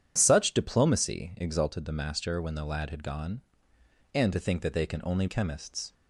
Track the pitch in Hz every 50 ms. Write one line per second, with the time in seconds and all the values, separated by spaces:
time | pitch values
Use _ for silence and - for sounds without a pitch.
0 | _ _ _ - - - 139 208 - - - - 85 - - 120 135 165 127 -
1 | - - - 50 - 87 90 - 87 82 78 82 76 76 - 87 76 80 78 76
2 | 73 76 76 - - 85 85 87 82 80 78 76 76 73 76 76 78 73 78 76
3 | 73 71 71 76 78 85 104 131 _ _ _ _ _ _ _ _ _ _ _ _
4 | _ _ - 143 127 98 90 92 - - 90 85 - 80 - 82 80 - - 78
5 | - 87 90 92 95 92 - 117 104 82 73 73 - - - - - - _ _
6 | _